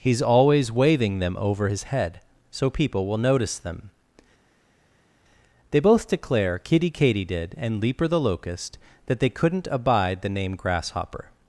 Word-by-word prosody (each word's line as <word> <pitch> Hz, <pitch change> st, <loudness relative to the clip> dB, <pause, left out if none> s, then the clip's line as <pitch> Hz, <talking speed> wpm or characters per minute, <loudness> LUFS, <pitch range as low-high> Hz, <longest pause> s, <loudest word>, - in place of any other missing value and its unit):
He's 125 Hz, -2 st, +1 dB
always 130 Hz, +1 st, +5 dB
waving 120 Hz, -6 st, +3 dB
them 90 Hz, 0 st, -3 dB
over 100 Hz, -1 st, -1 dB
his 100 Hz, 0 st, -3 dB
head, 90 Hz, -10 st, -4 dB, 0.3 s
so 135 Hz, -, -1 dB
people 125 Hz, -, -2 dB
will 105 Hz, +2 st, -3 dB
notice 120 Hz, -4 st, +1 dB
them." 90 Hz, +4 st, -12 dB, 1.8 s
They 145 Hz, -, +4 dB
both 220 Hz, +4 st, +5 dB
declare 105 Hz, -, -1 dB
Kiddie 165 Hz, -, +1 dB
Katydid 100 Hz, -, -1 dB
and 110 Hz, -3 st, -4 dB
Leaper 130 Hz, +8 st, 0 dB
the 170 Hz, 0 st, +1 dB
Locust 90 Hz, -, -5 dB, 0.3 s
that 130 Hz, -3 st, -1 dB
they 130 Hz, -, +2 dB
couldn't 180 Hz, +2 st, -1 dB
abide 115 Hz, -9 st, +1 dB
the 100 Hz, -, -4 dB
name 95 Hz, -1 st, -4 dB
"Grasshopper." 90 Hz, -2 st, -5 dB
115 Hz, 145 wpm, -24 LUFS, 95-140 Hz, 1.8 s, always